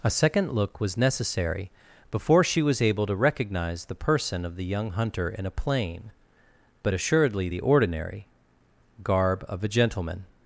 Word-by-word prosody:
A - - +3
second 165 +2 +2
look 105 -2 -2
was 100 -2 -2
necessary 100 -8 0 0.4
before 170 +4 +5
she 165 -1 +2
was 140 -4 +1
able 105 -2 +3
to 100 -1 -2
recognize 95 - -1
the - - -9
person 100 - 0
of 85 0 -8
the 90 0 -7
young 105 +4 -3
hunter 110 -6 -2
in 95 - -8
a 95 - -5
plain, 110 - -4 0.7
but 105 -2 0
assuredly 100 - +2
the 90 0 -5
ordinary, 95 - +1 0.8
garb 95 0 +1
of 100 0 -8
a 110 - -1
gentleman. 100 -5 0
100 Hz, 160 wpm, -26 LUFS, 90-125 Hz, 0.8 s, before